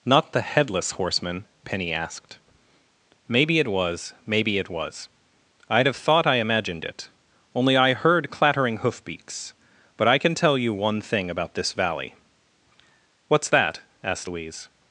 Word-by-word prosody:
"Not 155 +6 +4
the - - +1
Headless 150 -2 0
Horseman?" 90 +3 -3 0.2
Penny 90 -4 -4
asked. 80 0 -7 0.9
"Maybe 155 +7 +4
it 155 - +2
was, 90 -3 -3
maybe 110 -1 +1
it 95 - -3
was. - - -8 0.6
I'd 120 +4 +4
have 135 -3 +2
thought 165 +1 +3
I 145 - +5
imagined 110 -8 -1
it - - -11 0.5
only 130 +2 +3
I 130 0 +6
heard 165 +2 +2
clattering 135 -6 +2
hoofbeats. 100 - -7 0.4
But - - +2
I 130 - +7
can 165 +3 +1
tell 150 -4 +3
you 120 -3 -1
one 105 +1 -2
thing 100 -4 -2
about 85 - -6
this - - -2
valley." - - -3 1.1
"What's - - +2
that?" - - +3 0.2
asked - - -4
Louise. 80 -2 -10
115 Hz, 150 wpm, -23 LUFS, 95-140 Hz, 1.1 s, I